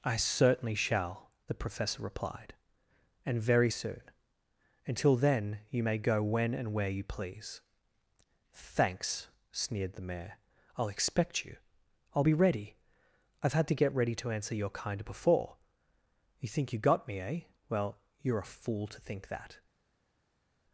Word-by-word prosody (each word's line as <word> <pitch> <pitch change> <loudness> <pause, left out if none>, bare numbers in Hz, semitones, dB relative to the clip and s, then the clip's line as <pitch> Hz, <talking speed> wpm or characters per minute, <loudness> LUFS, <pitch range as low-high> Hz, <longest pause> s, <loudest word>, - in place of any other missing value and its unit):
"I 120 -2 +1
certainly 125 -1 +4
shall," 105 - 0
the - - -3
professor - - -3
replied. - - -7 0.7
"And 120 -3 -1
very 120 +1 +6
soon. 110 - -4 0.9
Until 140 -4 +5
then 115 -7 +2
you 120 -2 -1
may 110 -1 +2
go 110 -1 +2
when 115 +3 +1
and 115 -5 -3
where 105 -2 0
you 95 0 -4
please." 95 +2 -8 0.9
"Thanks," 90 0 0 0.2
sneered 95 -2 -2
the 90 - -10
mayor. 90 -1 -8 0.4
"I'll - - 0
expect - - +1
you. - - -15 0.6
I'll 140 - +4
be 155 +2 +6
ready. 150 - +3 0.7
I've - - +2
had 160 -1 +3
to 160 - +2
get 140 0 +4
ready 120 -3 +2
to 120 - -4
answer 110 +1 -3
your 100 -2 -2
kind 100 +1 -6
before. - - +2 0.8
You - - -6
think 125 +3 -2
you 115 - -2
got 105 - +4
me, 100 -2 -5
eh? 150 - -4 0.3
Well, 100 -2 -2 0.2
you're 120 -5 0
a 95 - -12
fool 105 -3 -4
to 110 - -14
think 95 -2 -11
that. - - -10
110 Hz, 150 wpm, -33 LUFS, 105-125 Hz, 0.9 s, very